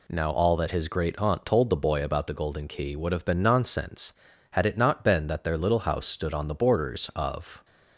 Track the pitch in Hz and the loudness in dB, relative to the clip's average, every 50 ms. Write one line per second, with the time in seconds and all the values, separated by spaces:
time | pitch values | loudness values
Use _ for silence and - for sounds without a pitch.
0 | _ - 85 80 78 76 73 - 85 87 85 80 82 78 - 87 78 78 - 90 | _ -6 -4 -2 -2 0 2 4 4 4 4 4 2 0 -2 -2 -4 -2 -2 0
1 | 85 85 - - 104 107 85 - - - 107 113 127 113 90 73 76 76 76 73 | 0 0 -2 0 0 0 0 0 0 2 4 4 4 4 0 0 2 0 0 0
2 | 71 73 76 71 71 - 73 71 78 76 71 76 73 73 - - 71 71 71 76 | 0 0 -2 -2 -2 -4 -6 -4 -4 -4 -4 -6 -8 -8 -8 -6 -6 -6 -6 -4
3 | 80 85 87 82 - - 87 87 95 113 123 127 120 - - - - - - - | -2 -2 -2 -2 0 0 0 2 4 4 4 2 2 0 -4 -4 -6 -6 -10 -10
4 | - - - _ _ - - _ _ _ - 92 90 104 95 101 120 139 - - | -10 -10 -12 _ _ -20 -20 _ _ _ -2 0 0 0 2 2 2 2 2 2
5 | - 113 95 82 76 76 78 78 _ 82 82 78 82 101 117 113 - 80 73 - | 4 4 4 4 2 -2 -4 -2 _ -2 -2 0 2 2 2 2 2 -2 -2 -2
6 | - - - - 82 78 73 76 76 76 76 - 120 127 120 85 73 65 58 - | -4 -6 -6 -4 -4 -4 -2 -4 -4 -4 -2 0 2 2 4 2 0 -4 -6 -8
7 | - - - - 73 67 67 - - - - - _ _ _ _ _ _ _ | -10 -8 -6 -4 -4 -4 -4 -8 -12 -14 -20 -20 _ _ _ _ _ _ _